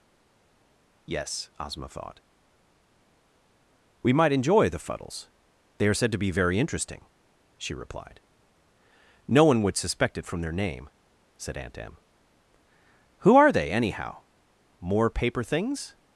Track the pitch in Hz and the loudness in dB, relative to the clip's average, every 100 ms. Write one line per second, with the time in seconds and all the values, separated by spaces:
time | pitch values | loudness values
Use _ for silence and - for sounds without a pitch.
0 | _ _ _ _ _ _ _ _ _ _ | _ _ _ _ _ _ _ _ _ _
1 | - 78 71 - - _ 73 73 67 - | -8 -8 -6 -10 -12 _ -12 -10 -12 -12
2 | 50 - _ _ _ _ _ _ _ _ | -14 -18 _ _ _ _ _ _ _ _
3 | _ _ _ _ _ _ _ _ _ _ | _ _ _ _ _ _ _ _ _ _
4 | 117 139 160 139 127 208 107 76 - 55 | 2 4 4 2 4 4 4 0 -8 -10
5 | 50 - - _ _ _ _ _ 104 101 | -10 -16 -18 _ _ _ _ _ 0 2
6 | 120 104 98 87 87 95 156 80 - - | -2 0 -2 0 2 2 -2 -4 -8 -12
7 | _ _ _ _ _ _ - 67 - 60 | _ _ _ _ _ _ -12 -10 -12 -14
8 | - - _ _ _ _ _ _ _ _ | -16 -20 _ _ _ _ _ _ _ _
9 | _ _ - 123 160 117 98 - 90 - | _ _ 2 4 6 4 2 -2 -6 -2
10 | 127 90 - 87 82 85 101 64 67 _ | -2 -4 -8 -6 -4 -4 -6 -8 -16 _
11 | _ _ _ _ - - 62 - 53 - | _ _ _ _ -12 -12 -12 -14 -16 -18
12 | _ _ _ _ _ _ _ _ _ _ | _ _ _ _ _ _ _ _ _ _
13 | _ _ 180 262 294 139 73 104 113 - | _ _ 6 8 8 4 0 -2 -2 -4
14 | 58 - _ _ _ _ _ _ 90 104 | -10 -12 _ _ _ _ _ _ -2 0
15 | 113 - 120 123 117 147 226 285 - _ | 0 0 -4 -4 -4 -2 -2 -6 -10 _
16 | _ | _